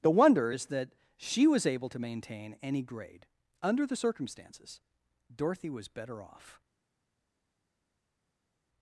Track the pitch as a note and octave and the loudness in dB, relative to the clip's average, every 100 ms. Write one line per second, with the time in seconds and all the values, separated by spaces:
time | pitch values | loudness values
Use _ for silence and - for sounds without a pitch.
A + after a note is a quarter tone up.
0 | D#3+ F3 D4+ G3 A#2 C3 - C#3 B2+ _ | 4 8 8 6 2 -4 -4 -6 -6 _
1 | _ _ - A3 D4+ C4+ E3 B2+ B2 B2 | _ _ -6 4 6 6 2 -2 -6 -6
2 | A#2+ A2+ - A2 G#2+ G#2 C3+ C#3 B2 A#2 | -6 -6 -8 -12 -12 -10 -4 -4 -4 -12
3 | F2 F2 - _ _ _ F#3 B3 C#4+ B3 | -14 -18 -20 _ _ _ -2 0 -2 -2
4 | A#3 - C3 - E2+ - - - _ _ | -2 -2 -10 -10 -20 -20 -20 -20 _ _
5 | _ _ _ A#2+ D3+ F#3 E3 B2+ F#2+ - | _ _ _ -4 -4 -4 -8 -10 -12 -14
6 | A2+ A2 F#2+ - - - _ _ _ _ | -12 -12 -14 -20 -20 -20 _ _ _ _
7 | _ _ _ _ _ _ _ _ _ _ | _ _ _ _ _ _ _ _ _ _
8 | _ _ _ _ _ _ _ _ | _ _ _ _ _ _ _ _